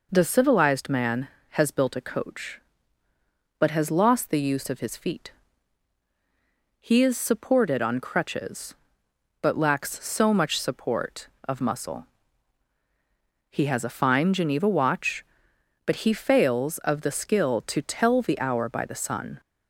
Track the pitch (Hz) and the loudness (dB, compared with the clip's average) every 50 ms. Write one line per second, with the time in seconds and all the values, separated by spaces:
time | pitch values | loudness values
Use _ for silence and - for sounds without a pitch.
0 | _ _ 190 185 170 - - 254 254 294 262 185 156 143 139 135 - - 139 127 | _ _ 2 2 2 4 4 4 4 6 6 6 6 4 2 0 -2 -2 -2 0
1 | 123 117 117 123 135 - _ _ _ _ - - 151 135 _ - 135 127 - 127 | 0 0 -2 -2 -4 -8 _ _ _ _ 0 0 0 0 _ -2 -2 -2 -2 -8
2 | _ - - 131 - - _ - - - - - _ _ _ _ _ _ _ _ | _ -6 -6 -6 -6 -6 _ -14 -14 -14 -14 -16 _ _ _ _ _ _ _ _
3 | _ _ _ _ _ _ _ _ _ _ _ _ 156 156 156 160 151 151 160 170 | _ _ _ _ _ _ _ _ _ _ _ _ 0 0 2 -2 -2 0 2 4
4 | 202 233 247 240 - - - 151 143 139 135 135 - - 131 - - 110 - - | 6 6 4 4 2 -2 -2 0 0 0 -2 -2 -2 -6 -6 -6 -6 -8 -8 -6
5 | - - 123 - _ - _ _ _ _ _ _ _ _ _ _ _ _ _ _ | -6 -6 -6 -6 _ -20 _ _ _ _ _ _ _ _ _ _ _ _ _ _
6 | _ _ _ _ _ _ _ _ _ _ _ _ _ _ _ _ _ - 233 240 | _ _ _ _ _ _ _ _ _ _ _ _ _ _ _ _ _ 2 4 4
7 | 262 262 240 - - - 233 - - - 262 254 226 160 139 120 117 113 120 127 | 4 4 0 -2 -2 -2 -2 -2 0 2 2 4 4 2 0 0 0 0 -2 -4
8 | - - - 185 156 - - - - - - - - - - _ _ _ _ _ | -6 -2 -2 -2 -2 -2 -6 -8 -8 -8 -12 -12 -14 -16 -18 _ _ _ _ _
9 | _ _ _ _ _ _ _ _ - 151 - 135 156 147 143 139 - - - - | _ _ _ _ _ _ _ _ -2 -2 0 2 0 0 0 0 -2 -10 -12 -10
10 | - - - - 220 220 214 190 160 - - - - - 127 - - 135 117 - | -10 -10 0 2 2 4 4 2 2 0 -2 -4 -4 -6 -6 -6 -4 -2 -2 -2
11 | - - _ - - - _ _ - - 135 127 131 117 - - - - 69 62 | -2 -6 _ -16 -20 -20 _ _ -6 -6 -4 -2 -2 -4 -4 -4 -6 -10 -10 -10
12 | - _ _ _ _ _ _ _ _ _ _ _ _ _ _ _ _ _ _ _ | -12 _ _ _ _ _ _ _ _ _ _ _ _ _ _ _ _ _ _ _
13 | _ _ _ _ _ _ _ _ _ _ _ - 151 143 139 117 117 120 - - | _ _ _ _ _ _ _ _ _ _ _ -2 0 0 0 -2 -4 -6 -2 0
14 | 143 131 127 135 156 190 190 185 175 151 139 147 190 214 196 151 131 127 165 - | 2 2 2 2 2 2 2 0 0 -2 0 0 0 0 2 2 2 2 0 0
15 | - - - - _ _ _ _ _ _ _ _ _ _ _ _ _ - 165 - | -4 -6 -6 -6 _ _ _ _ _ _ _ _ _ _ _ _ _ -4 -4 0
16 | - 220 220 - - - 269 262 180 131 120 120 131 151 - - - 156 151 147 | 0 -2 -2 0 0 2 4 4 4 4 2 0 -2 -4 -6 -4 -2 -2 -2 0
17 | - 147 - - - - 214 208 170 131 123 107 - - - 151 - - - - | -2 -4 -4 -4 -2 0 0 2 2 2 0 -2 -4 -2 -4 -4 -4 -4 -2 2
18 | 233 233 247 254 226 - 156 - 131 131 123 117 117 117 - - 123 - - - | 2 4 4 2 2 0 -2 -2 -2 -2 -2 -2 -2 -4 -4 -6 -6 -6 -8 -10
19 | - - 131 - - - 139 - _ _ _ _ _ | -6 -6 -6 -6 -6 -10 -14 -16 _ _ _ _ _